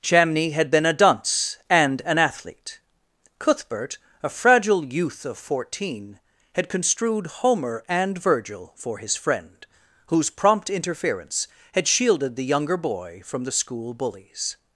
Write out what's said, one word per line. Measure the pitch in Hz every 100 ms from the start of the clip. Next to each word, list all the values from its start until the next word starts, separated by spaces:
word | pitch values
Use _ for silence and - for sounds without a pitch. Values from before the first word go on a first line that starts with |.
Chamney | - 170 165 156 160
had | 151 151
been | 151
a | 160
dunce | 160 196 117 - - - - _
and | 175 143 135
an | 180 160
athlete. | 156 - - - - - _ _ _ _ _ _
Cuthbert, | - 285 - 107 - - _ _
a | 143
fragile | - 240 247 202 196
youth | 139 139 165 -
of | 135 107
fourteen, | - 139 117 - 202 113 101 101 _ _ _
had | - 175
construed | 185 - - 226 214 170
Homer | - 254 226 123 113 -
and | 175 190 180
Virgil | 185 135 104 101 113
for | - 123 104
his | 107
friend, | - - 117 82 _ - _ _ _ _
whose | 165 147
prompt | - 202 214 -
interference | 196 180 160 170 98 76 - - _ _
had | 190 -
shielded | - 247 170 135
the | 120
younger | 131 143 151 180
boy | 160 98 87 90
from | - 135
the | 127
school | - - 120 113
bullies. | 117 127 95 95 - - - _